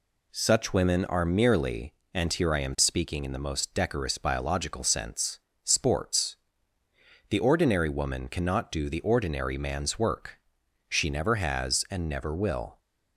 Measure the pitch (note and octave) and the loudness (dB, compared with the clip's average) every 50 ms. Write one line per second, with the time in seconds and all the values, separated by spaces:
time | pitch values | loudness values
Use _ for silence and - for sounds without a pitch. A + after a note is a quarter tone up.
0 | _ _ _ _ _ _ - - - - A2 A2+ - - - F#2+ F2+ F2+ F2+ F2+ | _ _ _ _ _ _ -8 -2 4 4 4 4 2 2 2 4 4 4 4 2
1 | G2 - - F2+ E2+ E2+ F2+ G2+ A#2 B2 A2+ E2 C2+ B1+ A#1 A1+ A#1 - _ _ | 2 0 0 0 2 2 4 4 4 4 4 4 2 0 -4 -6 -8 -10 _ _
2 | _ _ - F#2 E2+ E2 - - F2+ E2 D#2 D2 C#2 C2+ C2+ - - - - F2+ | _ _ -2 0 0 0 0 0 2 2 2 0 0 -2 0 2 2 2 2 -2
3 | D#2+ - D#2 D2 C#2 C2+ C2+ C2 C#2+ C#2+ C#2 - - - _ G2+ F2+ - - D2 | -2 -2 -4 -6 -6 -4 -6 -4 -4 -4 -4 -4 -6 -4 _ 0 0 0 -2 -4
4 | C2+ B1 - - - D2 C2 B1 B1+ C#2+ F2 F#2+ D#2+ D2+ - B1 C2 - - - | -4 -4 -4 -2 -2 -2 0 0 0 0 -2 -2 -2 -6 -8 -4 0 0 0 0
5 | A1 A1+ - - - - - - _ _ _ _ _ - - - - B2+ F#2+ - | -2 -6 -6 -6 -6 -6 -6 -12 _ _ _ _ _ 0 0 2 4 2 0 0
6 | - - - - - - - _ _ _ _ _ _ _ _ _ _ _ _ _ | -2 -2 -2 -2 -2 -2 -8 _ _ _ _ _ _ _ _ _ _ _ _ _
7 | _ - - - _ _ - G2+ - B2 D#3 E3+ F3+ C3 G2+ F2+ E2 D#2 C#2 C#2+ | _ -20 -20 -20 _ _ 0 2 4 4 4 4 4 4 4 4 2 0 0 -2
8 | C#2+ C2+ C2 C2 B1+ B1+ - F#2 F2 F2+ F#2 A#2 - - - D#2+ D2 C#2+ D2 E2 | -2 -2 -4 -6 -8 -6 -4 -2 -2 0 0 -2 -2 -4 -4 -4 -4 -2 -4 -4
9 | - G#2 A#2 B2 G#2+ E2+ D2 C2+ B1+ C2 C2 C2+ C#2+ C#2+ C#2 D2 D2 - - - | 0 2 2 2 2 -2 -4 -2 -2 -4 -2 -2 -4 -4 -4 -4 -4 -4 -2 0
10 | A2+ G#2 C#2 - - - - _ _ _ _ _ _ _ _ _ _ _ - - | 0 0 0 -2 -8 -18 -18 _ _ _ _ _ _ _ _ _ _ _ -2 -2
11 | - D#2 C#2 D2 D#2+ G#2 A#2 G2+ F#2 D2 C2+ C2 B1+ C2+ - - - - G2 F#2 | 0 0 -2 0 0 0 0 0 0 -2 -2 -2 -2 -2 -2 -2 -2 -4 -4 -4
12 | E2 D#2+ C#2+ C2+ - D#2 D2+ F2 G#2 G2 C#2+ B1 A1+ - - _ _ _ _ _ | -2 -2 -2 -4 -4 -4 -2 0 0 0 0 -2 -6 -8 -14 _ _ _ _ _
13 | _ _ _ | _ _ _